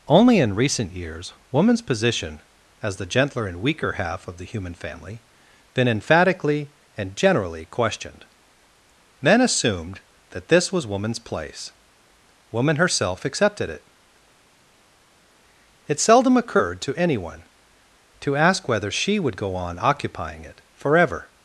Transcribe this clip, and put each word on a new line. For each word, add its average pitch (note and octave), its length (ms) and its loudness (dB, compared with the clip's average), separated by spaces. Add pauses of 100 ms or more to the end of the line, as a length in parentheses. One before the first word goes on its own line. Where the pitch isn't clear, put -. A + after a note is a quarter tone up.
Only A3 320 8
in A2 160 2
recent A2+ 360 -2
years F2 420 -12 (180)
woman's A3+ 300 2
position G#2 600 -4 (400)
as G2 160 -6
the G2+ 80 -8
gentler B2 400 0
and F2 160 -10
weaker A2+ 320 -4
half F2 340 -8
of F#2 100 -16
the F2+ 80 -14
human F2+ 280 -10
family F2 480 -14 (520)
been B2+ 140 2
emphatically D3+ 880 2 (240)
and G2 180 -8
generally F#2 500 0
questioned. - 600 -6 (960)
Men G3 200 6
assumed G2 600 -2 (280)
that - 180 -12
this F3 240 4
was - 160 -4
woman's G2+ 320 -4
place; - 540 -10 (760)
woman C3+ 280 0
herself G2+ 480 -2
accepted D3+ 440 -2
it. D#2 200 -14 (2000)
It D3 100 -2
seldom B3+ 380 6
occurred F#2 460 0
to C3 120 -6
anyone F#2 520 -4 (760)
to C#3 160 -2
ask F3 320 2
whether G#2 240 -2
she G#3 260 -2
would C3 180 -2
go F#2+ 200 -4
on F2 240 -6
occupying E2 640 -2
it - 160 -20 (160)
forever. D3 560 2 (120)